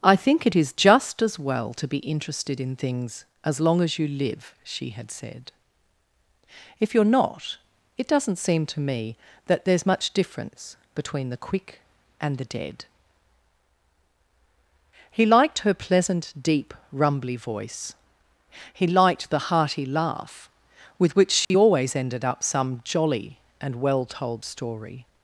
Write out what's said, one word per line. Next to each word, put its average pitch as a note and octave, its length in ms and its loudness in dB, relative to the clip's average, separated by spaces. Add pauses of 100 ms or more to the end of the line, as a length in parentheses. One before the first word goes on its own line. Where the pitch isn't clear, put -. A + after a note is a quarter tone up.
"I F#3+ 120 8
think C#4 320 2
it G#3 80 2
is D#3 180 2
just - 480 4
as - 160 -2
well B2+ 380 -4
to - 120 -6
be C#3+ 100 -4
interested C#3+ 640 -6
in C3 160 -6
things B2 500 -6 (180)
as D3 160 -2
long E3 220 4
as E3 160 -2
you D3+ 100 -2
live," C#3 560 -6
she - 260 -10
had A2+ 220 -12
said. A#2 400 -16 (1300)
"If G#3+ 140 0
you're A3 100 4
not, - 540 0 (400)
it - 100 -4
doesn't C4+ 300 0
seem E3 300 0
to - 120 -8
me A#2 380 -4 (300)
that - 180 0
there's F3+ 200 2
much - 280 0
difference - 640 -6 (160)
between C#3 340 -6
the B2 160 -10
quick - 380 -6 (360)
and C#3+ 200 -4
the B2+ 80 -8
dead." E2+ 400 -12 (2250)
He A3+ 140 4
liked A#3+ 340 6
her G3+ 140 2
pleasant, F3+ 680 0
deep, D3+ 340 0 (200)
rumbly C3+ 420 0
voice; G#2 580 -10 (800)
he F3+ 160 0
liked F#3 420 4
the D3 220 -2
hearty D3+ 320 0
laugh - 680 -6 (480)
with F3 160 2
which G3 180 4
she - 260 2
always F3 400 4
ended B2+ 280 -4
up B2+ 200 -2
some C3 400 -2
jolly D3 580 -2 (180)
and C3+ 140 -6
well C3 320 0
told A#2 400 -8
story. A#2 640 -10 (160)